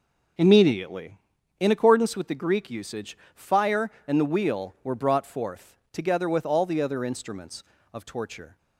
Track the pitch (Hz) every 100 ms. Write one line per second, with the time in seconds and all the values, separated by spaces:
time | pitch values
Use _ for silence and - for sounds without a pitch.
0 | _ _ _ - 175 208 175 101 85 92
1 | 82 98 _ _ _ _ 196 - 226 226
2 | 226 202 - 143 170 202 - 113 101 107
3 | 104 - - _ - 190 208 208 220 -
4 | - 147 147 180 185 104 95 _ 131 123
5 | 139 135 - 135 110 87 - _ _ -
6 | 165 175 175 165 151 156 180 160 143 131
7 | 123 123 - 98 85 - _ _ _ 113
8 | - 123 110 - 80 92 _